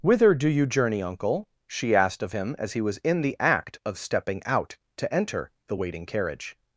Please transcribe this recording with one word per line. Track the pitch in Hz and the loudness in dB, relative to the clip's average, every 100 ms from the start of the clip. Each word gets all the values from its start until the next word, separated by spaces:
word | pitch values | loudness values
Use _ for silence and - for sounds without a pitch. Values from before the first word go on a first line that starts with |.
"Whither | 165 233 220 | 4 6 6
do | 151 151 | 6 2
you | 147 | 2
journey, | 139 135 120 107 | 2 2 2 0
uncle?" | 90 95 101 165 214 _ _ | -4 -2 -2 -2 -6 _ _
she | - 120 | -6 2
asked | 101 95 - | 4 4 0
of | 104 | -6
him | 110 98 - | -4 -6 -6
as | 104 | -6
he | 117 | -2
was | 107 98 | -2 -2
in | 156 175 | -2 0
the | 143 - | -2 0
act | 147 110 - - | 2 0 -2 -10
of | - 98 | -10 -10
stepping | - 101 - 98 | -2 -2 -2 -6
out | - 127 73 - _ | -2 -2 -2 -14 _
to | - - | -8 -4
enter | 160 208 95 67 _ _ | -2 -2 -6 -8 _ _
the | |
waiting | 95 92 85 85 | -6 -4 -6 -6
carriage. | 110 90 69 - - _ | -4 -4 -6 -14 -18 _